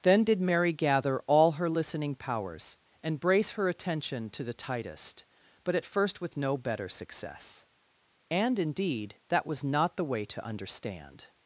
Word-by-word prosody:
Then 195 +4 +8
did 220 -3 +3
Mary 175 -1 +4
gather 140 -3 +2
all 155 +3 +7
her 170 +3 -1
listening 155 -3 -2
powers, 105 - -6 0.3
and 160 -2 -2
brace 190 +6 +4
her 195 -4 0
attention 150 -10 -4
to 140 - -7
the 120 -2 -6
tightest 115 - -8 0.4
but 180 0 0
at 175 - 0
first 200 -1 0
with 175 -3 -7
no 140 0 0
better 120 -4 -4
success. - - -12 0.6
And, 220 +9 +2
indeed, 150 - -2
that 175 0 +3
was 150 -4 -5
not 150 +5 +2
the 180 - 0
way 120 -7 -2
to - - -7
understand. 95 - -9
155 Hz, 160 wpm, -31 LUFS, 125-180 Hz, 0.6 s, Then